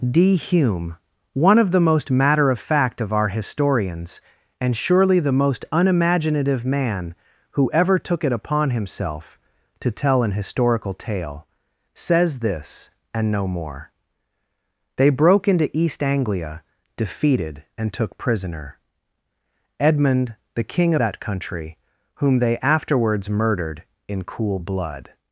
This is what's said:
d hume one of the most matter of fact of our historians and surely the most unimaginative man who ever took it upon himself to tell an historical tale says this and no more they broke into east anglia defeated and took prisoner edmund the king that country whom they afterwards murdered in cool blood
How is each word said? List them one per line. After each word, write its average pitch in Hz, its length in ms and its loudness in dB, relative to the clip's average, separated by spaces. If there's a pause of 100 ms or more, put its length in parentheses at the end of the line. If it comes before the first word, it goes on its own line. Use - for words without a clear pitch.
d 170 320 4
hume 104 600 0 (360)
one 185 260 4
of 208 100 2
the 180 100 2
most 160 300 2
matter 139 400 4
of 123 80 0
fact 135 440 -2
of 104 120 -2
our 107 140 2
historians 101 920 -2 (400)
and 127 160 0
surely 185 440 2
the 143 120 0
most 135 400 2
unimaginative 156 960 2
man 113 480 -2 (380)
who 139 200 2
ever 175 280 2
took - 240 -4
it 135 100 0
upon 147 380 -2
himself 92 640 -6 (420)
to 127 120 -2
tell 131 320 0
an 107 80 0
historical 104 640 -2
tale 80 500 -6 (480)
says 165 460 0
this 98 500 -4 (240)
and 110 180 0
no 101 160 0
more 80 440 -6 (1040)
they 139 160 4
broke 165 360 4
into 175 240 2
east 160 300 -2
anglia 104 600 -2 (340)
defeated 95 680 -2 (140)
and 110 160 -4
took - 240 -4
prisoner 85 600 -4 (1000)
edmund 135 560 2 (200)
the 117 80 -2
king 170 340 0
that 113 240 0
country 87 560 -6 (380)
whom 135 240 2
they 117 220 2
afterwards 120 680 0
murdered 101 540 -2 (260)
in 95 160 -4
cool 101 340 -4
blood 85 520 -6 (200)